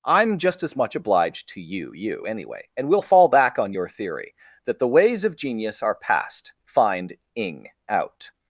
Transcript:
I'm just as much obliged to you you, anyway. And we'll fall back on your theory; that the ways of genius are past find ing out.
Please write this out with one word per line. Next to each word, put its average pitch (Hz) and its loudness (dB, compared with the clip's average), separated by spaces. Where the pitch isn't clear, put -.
I'm 202 2
just 180 -2
as 156 -6
much 123 -2
obliged 90 0
to 98 -16
you 82 -10
you, 95 -8
anyway. 90 -10
And 135 -4
we'll 196 2
fall 185 6
back 131 4
on 101 -2
your 92 -4
theory; 82 -10
that 120 -4
the 127 0
ways 190 4
of 185 -2
genius 110 -6
are 107 0
past - -4
find 95 0
ing 82 -8
out. - -4